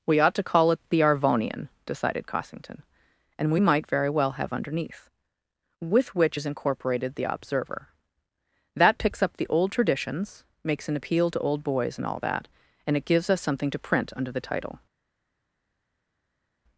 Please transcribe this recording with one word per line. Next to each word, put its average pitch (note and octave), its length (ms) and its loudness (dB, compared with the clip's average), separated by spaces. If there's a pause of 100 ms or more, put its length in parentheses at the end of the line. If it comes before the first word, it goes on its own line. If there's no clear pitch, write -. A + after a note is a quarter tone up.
"We D#3 140 4
ought D#3 160 6
to - 140 -4
call E3 220 4
it E3 80 0 (100)
the D#3+ 140 4
ARVONIAN," C3+ 640 2 (160)
decided - 400 -4
Cossington, - 560 -10 (560)
"and D#3 140 0
we E3 100 2
might D#3 260 4
very C#3+ 240 0
well C#3 240 0
have C3+ 200 -6
underneath, - 560 -6 (720)
'With G3 340 2
which E3 240 2
is C#3+ 80 -6
incorporated C3 720 -2
the B2 100 -4
OBSERVER.' - 640 -6 (880)
That F3 240 6
picks - 240 0
up F3+ 160 -2
the - 100 -4
old F3+ 240 0
traditions, F3+ 720 -2 (180)
makes D3+ 280 -4
an D3 80 -2
appeal E3+ 320 0
to - 100 -4
old D3 240 -2
boys C3 320 -2
and - 100 -6
all G#2 120 -4
that, - 280 -4 (400)
and D3 80 0
it D3 120 -2
gives E3+ 240 2
us F#3+ 100 4
something C#3+ 300 -2
to C#3 80 -8
print - 360 -2
under B2+ 180 -6
the C3+ 80 -4
title." - 400 -8 (2000)